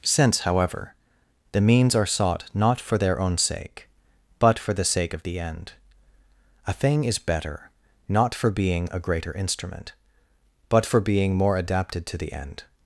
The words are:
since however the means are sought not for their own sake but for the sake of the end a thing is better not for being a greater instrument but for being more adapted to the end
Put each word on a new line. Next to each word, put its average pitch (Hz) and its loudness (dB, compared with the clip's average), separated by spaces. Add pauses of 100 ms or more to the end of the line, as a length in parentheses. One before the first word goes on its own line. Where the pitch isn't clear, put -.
since - 4
however 90 -2 (560)
the 101 2
means 120 6
are 107 4
sought 92 -2
not 110 2
for - -2
their 95 0
own 90 0
sake - -6 (520)
but 113 6
for - -4
the 95 -2
sake 87 -2
of 80 -12
the 87 -6
end 82 -10 (920)
a 98 -4
thing 147 2
is 117 0
better 78 -6 (360)
not 110 2
for - 0
being 92 0
a 90 -6
greater 82 -4
instrument - -8 (760)
but 113 4
for - 2
being 98 2
more 95 2
adapted 92 -4
to - -8
the 80 -8
end 71 -12 (220)